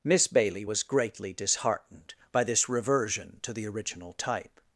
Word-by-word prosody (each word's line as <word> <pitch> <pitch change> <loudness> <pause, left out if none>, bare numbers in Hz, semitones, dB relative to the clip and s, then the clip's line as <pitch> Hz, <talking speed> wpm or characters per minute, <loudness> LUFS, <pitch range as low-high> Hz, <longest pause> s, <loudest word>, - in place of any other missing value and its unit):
Miss 175 +4 +7
Bailey 100 -1 +2
was 105 0 -1
greatly 115 -7 -1
disheartened 100 +2 -1 0.2
by 125 - +4
this 120 0 +4
reversion 120 -3 0
to - - -6
the 110 -2 -7
original 90 -5 -7
type. - - -5
110 Hz, 150 wpm, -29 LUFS, 100-120 Hz, 0.2 s, Miss